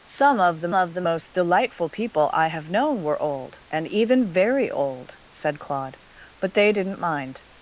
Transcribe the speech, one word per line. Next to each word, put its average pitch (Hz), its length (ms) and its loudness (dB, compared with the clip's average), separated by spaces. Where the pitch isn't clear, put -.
"Some 277 360 4
of 170 220 2
the 175 120 -2
of 180 200 0
the 180 120 -4
most 165 300 -2
delightful 175 560 0
people 196 420 0
I 160 140 2
have 160 240 -6
known 240 320 0
were 151 180 -2
old, 139 400 -6
and 160 160 -2
even 226 460 2
very 220 380 2
old," 131 480 -6
said 147 280 -4
Claude, 135 400 -6
"but 190 140 -4
they 208 180 6
didn't 196 260 -2
mind. 143 440 -4